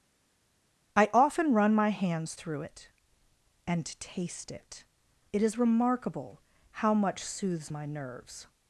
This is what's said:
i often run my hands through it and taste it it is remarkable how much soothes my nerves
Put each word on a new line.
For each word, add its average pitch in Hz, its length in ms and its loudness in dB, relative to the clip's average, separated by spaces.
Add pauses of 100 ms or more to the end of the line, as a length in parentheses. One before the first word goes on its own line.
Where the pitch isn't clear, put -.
(920)
i 214 200 6
often 285 400 4
run 208 200 6
my 214 160 4
hands 175 460 -2
through 151 280 -8
it - 280 -14 (800)
and 170 180 0 (160)
taste - 500 -10
it - 340 -16 (500)
it 208 80 2
is 220 160 0
remarkable 226 800 0 (300)
how 214 240 2
much 202 280 0
soothes 170 480 -6
my 151 180 -8
nerves 143 600 -10 (240)